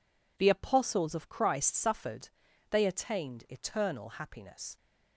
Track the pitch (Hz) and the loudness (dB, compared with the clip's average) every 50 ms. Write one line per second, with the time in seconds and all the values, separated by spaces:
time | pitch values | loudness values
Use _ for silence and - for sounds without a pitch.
0 | _ _ _ _ _ _ _ _ 190 196 185 - - - - 262 240 - - 208 | _ _ _ _ _ _ _ _ 6 6 6 4 2 4 4 4 4 4 0 0
1 | 165 151 170 160 - _ - - 226 190 147 143 - - - - - 226 214 - | 0 0 -4 -6 -8 _ -2 0 2 2 2 2 0 0 0 0 0 0 -2 0
2 | - 120 110 117 - - _ _ _ _ _ _ _ _ - 214 214 190 175 - | -6 -8 -8 -8 -14 -18 _ _ _ _ _ _ _ _ 2 2 2 2 0 -2
3 | - - 226 190 156 131 123 117 - _ - - - - - 214 208 190 151 113 | -6 -4 -4 -4 -4 -6 -8 -12 -12 _ -14 -10 -10 -6 -2 -2 -2 0 -2 -4
4 | 101 113 - - 156 - - 113 98 92 - - - - - _ _ _ _ _ | -8 -12 -10 -10 -12 -10 -10 -16 -14 -16 -14 -14 -14 -14 -14 _ _ _ _ _
5 | _ _ _ | _ _ _